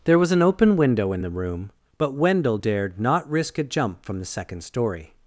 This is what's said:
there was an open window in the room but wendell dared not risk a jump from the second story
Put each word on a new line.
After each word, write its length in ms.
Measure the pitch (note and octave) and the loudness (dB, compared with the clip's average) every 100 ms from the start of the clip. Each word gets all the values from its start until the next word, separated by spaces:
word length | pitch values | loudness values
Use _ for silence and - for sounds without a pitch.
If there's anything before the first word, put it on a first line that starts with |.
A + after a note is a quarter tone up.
there 120 | - E3+ | 4 4
was 140 | F3 | 4
an 100 | F3 | 4
open 360 | F3 F#3+ G#3+ F#3+ | 4 4 4 6
window 360 | C#3 A2 F#2+ | 4 2 0
in 80 | F#2 | -2
the 100 | F2+ | -4
room 420 | F2 F2+ F2 G2 _ _ _ | -4 -6 -6 -10 _ _ _
but 160 | D3 | -6
wendell 440 | C3+ E3+ F#3+ C3 G#2+ | 0 2 2 0 -2
dared 440 | A2 G2+ G2 F2+ | -2 -2 -4 -2
not 280 | A#2 E3 D3 | 0 -2 -2
risk 300 | D#3 D#3+ - | -4 -4 -6
a 60 | |
jump 400 | C#3+ D#3+ A#2 F2 | -4 -2 -2 -6
from 160 | - F#2+ | -10 -8
the 60 | F2+ | -8
second 360 | - F#2 F2 | -10 -10 -12
story 520 | - B2 A#2 E2+ D#2 _ | -8 -4 -4 -4 -14 _